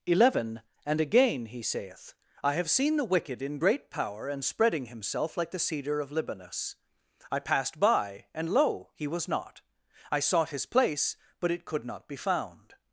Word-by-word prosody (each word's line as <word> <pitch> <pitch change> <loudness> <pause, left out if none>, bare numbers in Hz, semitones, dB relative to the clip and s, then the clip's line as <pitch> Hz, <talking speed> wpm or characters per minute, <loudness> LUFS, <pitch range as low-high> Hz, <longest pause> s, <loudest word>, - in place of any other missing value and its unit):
Eleven 175 - +4 0.2
And 150 +1 0
again 205 - +5
he 120 +2 -10
saith, 95 -4 -5 0.3
I 140 0 +3
have 170 -1 +1
seen 295 - +4
the 290 - +1
wicked 150 - 0
in 145 +1 -4
great 185 - +2
power 105 +6 -4
and 140 -2 -4
spreading 195 - +2
himself 120 +7 -4
like 170 -1 -1
the 185 - -5
cedar 150 -2 0
of 145 -1 -5
Libanus. 105 -12 -4 0.6
I - - +1
passed - - 0
by, 100 0 +3
and 165 +3 -3
lo! 290 +4 +2
he 150 -2 -4
was 170 +1 -2
not; - - -4 0.5
I 145 - +1
sought 160 +2 +3
his 140 - -3
place, 240 - +3 0.2
but 175 -1 +1
it 175 0 -3
could 150 -6 -4
not 120 - -9
be 145 - -8
found. 130 - -3
150 Hz, 180 wpm, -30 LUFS, 135-175 Hz, 0.6 s, again